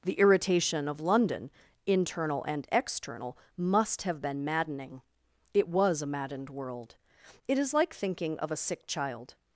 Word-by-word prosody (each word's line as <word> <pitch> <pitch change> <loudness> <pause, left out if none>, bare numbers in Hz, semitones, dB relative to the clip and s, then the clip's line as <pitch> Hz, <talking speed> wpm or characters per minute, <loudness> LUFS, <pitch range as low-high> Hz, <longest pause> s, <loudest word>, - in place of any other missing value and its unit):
The 185 - -1
irritation 180 -6 +5
of 145 0 -4
London, 180 - +2 0.3
internal 170 -6 +1
and 150 -3 -4
external, 125 +1 -2 0.2
must 200 +5 +2
have 175 -6 -3
been 140 -1 -4
maddening. 145 -4 -3 0.5
It 200 -1 +4
was 180 -2 +3
a 145 - -5
maddened 140 -1 -6
world. 125 -4 -9 0.5
It 270 +2 +2
is 280 +1 0
like 320 +2 +3
thinking 170 -5 -4
of 155 - -4
a 155 - -2
sick 175 +2 -4
child. 130 -6 -5
155 Hz, 150 wpm, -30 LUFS, 140-190 Hz, 0.5 s, irritation